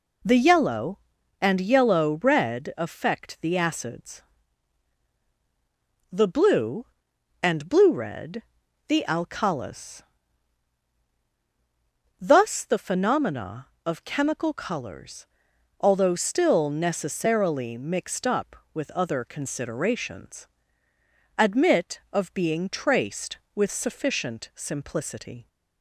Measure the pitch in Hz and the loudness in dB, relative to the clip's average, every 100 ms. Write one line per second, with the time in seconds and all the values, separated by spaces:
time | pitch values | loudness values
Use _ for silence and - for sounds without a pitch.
0 | _ _ 190 247 277 349 190 113 131 196 | _ _ 2 4 6 6 4 0 -4 -8
1 | _ _ _ _ 196 190 190 269 247 170 | _ _ _ _ 0 2 4 4 6 4
2 | 151 156 240 285 123 120 147 - 160 - | 2 0 2 2 2 -4 -8 -8 -8 -2
3 | 240 151 - - 160 180 170 - 117 127 | -2 -2 -8 -8 -4 0 -2 -4 -10 -12
4 | - - _ _ _ _ _ _ _ _ | -18 -20 _ _ _ _ _ _ _ _
5 | _ _ _ _ _ _ _ _ _ _ | _ _ _ _ _ _ _ _ _ _
6 | _ 180 208 269 403 208 110 165 - _ | _ 0 0 4 4 4 0 -6 -12 _
7 | _ _ _ _ 175 160 156 320 403 175 | _ _ _ _ -2 -2 2 6 6 4
8 | 107 - 156 220 _ _ _ _ _ 311 | -4 -8 -10 -12 _ _ _ _ _ -2
9 | - 165 170 - 208 147 95 - - - | 0 -2 -2 -2 -2 -2 -6 -12 -18 -20
10 | _ _ _ _ _ _ _ _ _ _ | _ _ _ _ _ _ _ _ _ _
11 | _ _ _ _ _ _ _ _ _ _ | _ _ _ _ _ _ _ _ _ _
12 | _ _ 185 320 427 - - 220 - 185 | _ _ 6 6 6 -2 -4 -4 0 0
13 | 196 294 254 135 95 113 - _ - 165 | 2 2 0 -4 -8 -12 -16 _ -6 -6
14 | - - 285 311 320 - - 160 117 71 | -6 -2 -2 0 -4 -4 -8 -8 -8 -12
15 | 62 - - _ _ _ _ _ 202 190 | -16 -20 -20 _ _ _ _ _ 2 4
16 | 190 175 - - 339 196 147 147 170 165 | 2 0 -2 2 4 4 2 0 -2 -2
17 | 151 - 226 226 190 143 120 117 143 180 | -6 -2 0 2 0 -2 -6 -8 -4 -6
18 | - - 254 180 - - _ 160 143 175 | -4 -6 -2 -2 -6 -18 _ -8 -6 -4
19 | 180 143 117 - 135 - 120 117 180 247 | -2 -2 -4 -8 -8 -6 -8 -2 -2 -2
20 | - 95 - - - _ _ _ _ _ | -6 -12 -18 -20 -20 _ _ _ _ _
21 | _ _ _ - 214 220 349 202 - - | _ _ _ 0 2 4 4 4 0 -16
22 | _ 190 180 - 170 160 190 - - 240 | _ -4 -2 -2 0 0 -4 -4 0 2
23 | 104 - - - _ - 202 - 240 - | 0 -8 -12 -14 _ -2 -2 -2 -6 -4
24 | 285 - 131 113 - - - 147 - 165 | -4 -2 -6 -8 -14 -14 -8 -8 -4 -6
25 | - 110 - 120 - _ _ _ | -6 -12 -14 -16 -18 _ _ _